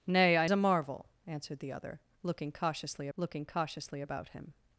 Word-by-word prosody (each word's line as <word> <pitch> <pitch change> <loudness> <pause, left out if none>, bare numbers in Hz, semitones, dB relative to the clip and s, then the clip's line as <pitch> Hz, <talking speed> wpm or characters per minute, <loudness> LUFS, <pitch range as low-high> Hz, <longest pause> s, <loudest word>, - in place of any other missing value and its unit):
"Nay, 180 -2 +8
I 160 0 +5
a 200 - +6
marvel," 180 -9 +2 0.2
answered 150 -3 -8
the 140 -2 -7
other, 145 - -10 0.2
looking 165 -4 -4
cautiously 155 -3 -3
looking 170 -4 -4
cautiously 150 -2 -4
about 140 - -7
him. - - -15
160 Hz, 165 wpm, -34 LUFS, 145-175 Hz, 0.2 s, Nay